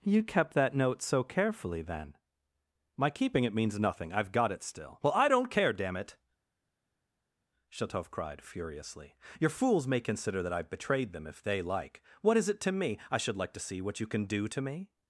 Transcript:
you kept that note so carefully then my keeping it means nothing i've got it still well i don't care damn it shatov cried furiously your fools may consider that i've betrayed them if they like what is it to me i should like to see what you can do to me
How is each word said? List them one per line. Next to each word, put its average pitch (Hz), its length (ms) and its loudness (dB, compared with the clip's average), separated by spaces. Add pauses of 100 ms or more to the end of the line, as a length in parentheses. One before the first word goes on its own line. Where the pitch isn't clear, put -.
you 208 200 4
kept 175 320 0
that 135 200 4
note 131 280 2
so 131 220 2
carefully 185 580 -2
then 78 340 -8 (800)
my 143 140 2
keeping 147 340 2
it 110 100 0
means 110 240 2
nothing 90 360 0
i've 101 180 0
got 113 180 4
it 90 140 -6
still - 380 -12
well 143 100 4
i 254 160 4
don't 254 220 4
care 170 240 4
damn 95 240 -2
it - 180 -8 (1600)
shatov 92 400 -4
cried 76 320 -8
furiously 76 720 -10 (240)
your 156 100 4
fools 180 380 2
may 127 140 2
consider 98 420 -2
that 87 80 -2
i've 85 180 -2
betrayed 131 440 -2
them 78 120 -10
if 78 160 -14
they 101 200 -2
like 87 420 -6 (160)
what 220 160 4
is 208 140 2
it 208 100 -2
to 190 120 0
me 180 260 -2 (120)
i 131 60 0
should 107 220 -2
like 92 160 -4
to - 100 -10
see 92 160 -6
what 101 220 -6
you 107 60 -4
can 107 180 0
do 104 240 -2
to - 100 -4
me 143 320 -8 (180)